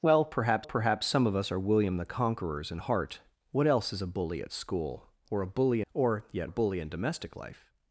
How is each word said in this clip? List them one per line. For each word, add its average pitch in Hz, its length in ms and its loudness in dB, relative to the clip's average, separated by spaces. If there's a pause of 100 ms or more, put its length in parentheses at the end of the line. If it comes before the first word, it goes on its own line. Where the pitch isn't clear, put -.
Well, 156 220 6
perhaps 113 420 0
perhaps 113 420 0
some 131 220 4
of 98 80 2
us 98 160 0
are 92 80 -2
William 98 380 4
the 87 80 -2
Conquerors 87 680 -2
in 82 80 -6
heart; 85 440 -4 (300)
what 147 160 2
else 127 240 2
is 98 120 -6
a 95 40 -4
bully 87 360 -4
at - 100 -12
school, 78 540 -6 (240)
or 104 100 -2
a 92 60 -4
bully 123 340 2 (100)
or, 113 400 0
yet 82 200 -4
a 71 60 -8
bully 95 300 0
in 78 80 -6
domestic 95 480 -6
life? - 340 -16 (200)